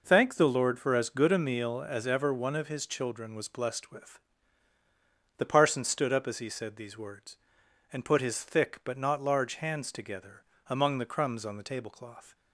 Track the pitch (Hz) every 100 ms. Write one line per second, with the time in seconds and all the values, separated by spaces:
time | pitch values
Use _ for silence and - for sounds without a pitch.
0 | - 185 254 - 156 127 127 123 135 123
1 | 117 127 156 190 143 120 120 120 143 123
2 | 120 131 143 131 127 151 147 151 - -
3 | 127 113 110 110 - - 117 - - -
4 | - - _ _ _ _ _ _ _ _
5 | _ _ _ - - 151 151 139 120 -
6 | 131 135 135 113 110 - 110 107 104 104
7 | 104 101 - - _ _ _ _ _ 131
8 | - 147 127 - - 165 - - - 131
9 | 135 143 139 139 123 - 160 156 - -
10 | 107 95 101 - _ _ - 131 143 135
11 | 117 - 143 117 107 104 101 131 107 -
12 | 120 117 - _ _